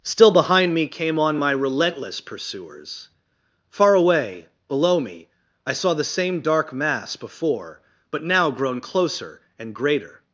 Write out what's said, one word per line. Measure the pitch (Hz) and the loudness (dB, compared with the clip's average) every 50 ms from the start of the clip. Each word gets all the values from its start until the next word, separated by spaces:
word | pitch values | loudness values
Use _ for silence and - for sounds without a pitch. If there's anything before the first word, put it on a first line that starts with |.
| _ | _
Still | - - - 226 214 | -10 6 8 8 8
behind | 175 180 151 - 185 185 185 175 165 | 10 6 4 6 4 4 4 2 2
me | 165 156 | 0 -2
came | 143 - - 165 160 156 156 | -4 -4 -6 -4 -2 0 0
on | 151 156 151 | 0 0 0
my | 147 143 143 | 0 0 0
relentless | 139 135 135 135 131 139 170 175 165 143 123 98 90 - | 0 0 -2 -2 0 0 0 0 -2 -6 -12 -10 -12 -14
pursuers. | - - 110 92 - - - 98 87 80 73 73 76 - - - - _ _ _ _ _ _ _ _ _ _ _ _ _ | -12 -14 -14 -12 -12 -12 -12 -12 -14 -14 -18 -18 -18 -18 -18 -18 -20 _ _ _ _ _ _ _ _ _ _ _ _ _
Far | _ - 202 202 202 | _ 4 4 6 6
away, | 185 170 180 170 156 123 101 92 87 82 _ _ _ _ | 6 4 4 4 2 0 -2 -8 -14 -18 _ _ _ _
below | _ 139 139 156 180 180 170 | _ 0 2 2 2 2 2
me, | 131 101 87 85 82 _ _ _ _ _ _ _ _ | 0 -4 -8 -14 -20 _ _ _ _ _ _ _ _
I | 147 131 | -8 -6
saw | - - 185 165 | -2 0 0 0
the | 151 143 | 0 -4
same | - - 190 180 185 185 165 | -4 -4 -4 -2 -2 -4 -4
dark | 131 156 156 160 151 - | -2 0 0 0 0 -4
mass | 131 131 147 156 139 113 107 104 - | -6 -4 -4 -2 -4 -4 -6 -10 -14
before, | - - 110 - - 165 160 131 104 87 82 78 _ _ _ _ _ _ _ | -14 -14 -16 -10 -4 -2 -2 -2 -2 -6 -14 -18 _ _ _ _ _ _ _
but | - 143 156 | -8 -8 -4
now | 170 185 185 175 151 | 0 2 2 2 0
grown | 127 110 135 131 123 123 | 0 -2 -4 -4 -4 -6
closer | - - - 185 180 156 - - 101 80 - _ _ _ _ | -10 -4 -2 0 0 0 -2 -8 -12 -14 -16 _ _ _ _
and | - 117 113 104 | -14 -14 -14 -8
greater. | 110 131 143 151 131 - - - - _ _ | -4 0 0 0 0 -2 -8 -20 -20 _ _